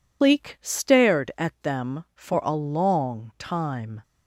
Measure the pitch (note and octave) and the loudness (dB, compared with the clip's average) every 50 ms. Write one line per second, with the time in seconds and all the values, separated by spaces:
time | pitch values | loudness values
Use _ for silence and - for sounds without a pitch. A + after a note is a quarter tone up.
0 | _ _ _ _ C#4+ C#4 D4 C#4+ - - - _ _ - - - - - C4+ B3+ | _ _ _ _ 4 4 4 4 0 -16 -20 _ _ -8 -8 -8 2 4 6 6
1 | B3 A3 F3 D3 G#2 - - - D#3+ E3+ _ _ - D3 C#3 C3 B2 B2+ C3+ D#3 | 6 4 4 2 0 -4 -6 -6 -6 -6 _ _ -6 -4 -4 -2 -4 -4 -6 -8
2 | E3 _ _ _ - - F#3 E3 - - D3+ D3+ D3 C#3+ D3 D#3 F#3 G3 F#3+ D#3 | -10 _ _ _ -6 -4 -4 -2 -2 -2 -4 -4 -4 -4 -2 0 2 2 2 0
3 | C3+ B2+ A#2+ A2+ A2+ A2+ _ _ - - F3+ E3+ D#3+ D3 C3+ A#2+ A2+ A2 A2 G#2+ | 0 -4 -6 -8 -12 -14 _ _ -10 -6 -4 -4 -4 -4 -6 -6 -8 -10 -12 -14
4 | _ _ _ _ _ | _ _ _ _ _